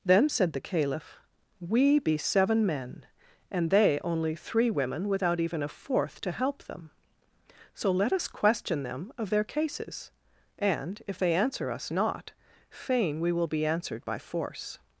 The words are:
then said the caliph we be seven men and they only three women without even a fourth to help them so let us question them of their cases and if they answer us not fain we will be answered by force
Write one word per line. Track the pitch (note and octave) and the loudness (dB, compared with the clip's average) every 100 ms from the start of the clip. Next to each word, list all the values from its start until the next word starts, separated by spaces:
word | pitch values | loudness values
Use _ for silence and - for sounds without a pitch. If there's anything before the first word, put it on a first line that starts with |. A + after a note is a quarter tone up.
then | F3+ F#3 D4 | 6 6 6
said | - F3 | 2 0
the | C#3+ | 0
caliph | - F3 C#3+ D3 - - _ _ _ _ | -2 0 0 -2 -8 -20 _ _ _ _
we | E3+ A3+ C#4 D4 | -2 2 4 4
be | E3 D3+ | 2 0
seven | - G3 F#3+ A3 | 2 2 4 2
men | G#3 C#3+ B2+ B2+ - _ _ _ _ | 2 0 -6 -12 -18 _ _ _ _
and | F#3 E3 | -2 2
they | F#3+ G3+ C#3+ | 4 4 2
only | E3+ E3 D#3+ | -2 -2 -2
three | D#3 - A3+ A#3+ | -4 -2 0 2
women | D#3 C3 C3+ G3+ | 0 -2 -2 -2
without | G3 F3+ E3+ | 0 0 0
even | E3 D#3+ | -2 -2
a | D3 | -4
fourth | - - A#3 C#3+ - | -8 -2 0 0 -4
to | F#3 | -8
help | E3+ C4 C#4 | -2 -4 -4
them | - - D#3 _ _ _ _ _ _ - - | -12 -12 -14 _ _ _ _ _ _ -20 -20
so | - G#3 | -4 0
let | F#3 A3 | 2 2
us | F#4+ - | 0 -4
question | - G#3 A#3 - D3 | 2 2 2 -2 -4
them | B2+ B2 G3+ - | -2 -6 -8 -6
of | G3+ | -2
their | G#3 | 0
cases | G#3+ D4+ D#4 - - - - _ _ _ _ - | 0 -2 -4 -4 -10 -10 -16 _ _ _ _ -4
and | G3+ C3+ C#3+ G3+ - | -2 0 -4 -8 -10
if | F#3 | -2
they | F3+ | 0
answer | E3 B3+ - C3 | 2 0 -2 -4
us | A#2 - | -4 -4
not | E3+ G#3 F3 - _ _ _ _ | -2 -2 -4 -12 _ _ _ _
fain | - - B3+ F3+ D3+ | -14 -2 0 2 0
we | E3+ | 0
will | E3+ E3 | 0 0
be | D#3 | 0
answered | D3+ E3 - A2+ | 0 0 -4 -8
by | - G#2+ | -4 -6
force | - E3+ C#3+ - - - _ _ | -4 -4 -4 -8 -12 -14 _ _